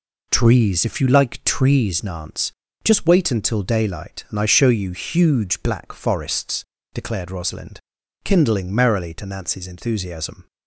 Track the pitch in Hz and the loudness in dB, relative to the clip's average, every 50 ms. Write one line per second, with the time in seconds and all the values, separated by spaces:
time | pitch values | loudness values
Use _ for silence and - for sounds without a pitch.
0 | _ _ _ _ _ _ - - 120 117 123 127 113 101 90 80 - 113 - - | _ _ _ _ _ _ 0 4 6 6 6 6 4 2 0 0 -4 -4 -2 -2
1 | 139 123 127 139 139 120 - - _ - - - 135 135 139 139 117 98 87 - | 0 4 4 4 4 2 -4 -6 _ -4 0 2 2 4 4 4 2 0 -2 -4
2 | - 95 87 80 78 78 - - - - _ _ _ _ _ _ _ - 220 - | -6 -6 -8 -8 -10 -10 -8 -8 -8 -8 _ _ _ _ _ _ _ 0 0 2
3 | - 160 175 196 180 - 127 110 - - 117 107 95 95 117 113 110 101 90 80 | 4 4 4 4 4 0 -2 -2 -2 -2 -2 -2 -2 0 0 0 0 -2 -2 -6
4 | - - _ - - _ 110 104 107 107 - - 139 127 120 107 98 92 90 - | -10 -12 _ -18 -12 _ -2 -2 0 2 2 4 4 4 4 2 -2 -4 -6 -8
5 | - - - 170 175 160 143 123 107 90 - - - 117 110 - - _ - - | -10 -4 2 2 4 4 4 2 0 -2 -6 -4 -4 -4 -4 -4 -8 _ -18 -4
6 | - 120 101 87 - 76 - - - - - - - _ _ _ _ _ _ - | -2 -2 -2 0 -2 -6 -6 -8 -6 -8 -10 -10 -10 _ _ _ _ _ _ -8
7 | - - 113 98 90 87 92 90 87 - 92 90 82 82 - - _ _ _ _ | -6 -4 -6 -6 -4 -6 -6 -6 -6 -6 -8 -8 -12 -14 -16 -18 _ _ _ _
8 | _ _ _ _ _ - 208 180 151 113 107 98 92 90 98 117 127 123 107 95 | _ _ _ _ _ 2 4 4 6 4 2 0 0 -2 0 2 2 2 2 0
9 | 87 85 82 - 104 95 98 98 90 - - 98 87 92 87 85 - 120 113 101 | -2 -6 -8 -10 -8 -8 -8 -8 -6 -6 -8 -8 -8 -12 -12 -6 -4 -2 -2 -2
10 | 92 90 85 80 - - - - - _ _ _ _ | -4 -6 -6 -8 -8 -10 -10 -16 -20 _ _ _ _